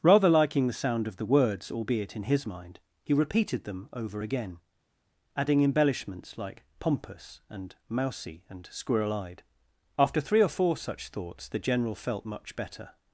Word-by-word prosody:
Rather 190 Hz, +2 st, +9 dB
liking 155 Hz, -4 st, +5 dB
the 125 Hz, -, 0 dB
sound 115 Hz, -4 st, -1 dB
of 105 Hz, -4 st, -8 dB
the -, -, -5 dB
words 125 Hz, -8 st, +3 dB
albeit 115 Hz, -2 st, -3 dB
in 105 Hz, -, -5 dB
his 140 Hz, +3 st, +1 dB
mind 90 Hz, -3 st, -11 dB, 0.2 s
he 145 Hz, -, +2 dB
repeated 155 Hz, +10 st, +1 dB
them 95 Hz, -1 st, -9 dB
over 110 Hz, -4 st, -6 dB
again, 110 Hz, -5 st, -4 dB, 0.8 s
adding 145 Hz, 0 st, +3 dB
embellishments 140 Hz, -10 st, +1 dB
like -, -, -9 dB, 0.2 s
"pompous" -, -, -4 dB
and 95 Hz, -3 st, -11 dB
"mousy" 115 Hz, -9 st, -4 dB
and 90 Hz, -1 st, -14 dB
"squirrel 110 Hz, -4 st, 0 dB
eyed." 90 Hz, -4 st, -7 dB, 0.6 s
After 140 Hz, +3 st, +4 dB
three 215 Hz, +9 st, +4 dB
or 205 Hz, -, +6 dB
four 175 Hz, -2 st, +1 dB
such -, -, -7 dB
thoughts, 85 Hz, -4 st, -9 dB
the -, -, -3 dB
general 120 Hz, -4 st, 0 dB
felt 115 Hz, -3 st, -5 dB
much 105 Hz, -1 st, -9 dB
better. -, -, -9 dB
120 Hz, 165 wpm, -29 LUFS, 100-145 Hz, 0.8 s, Rather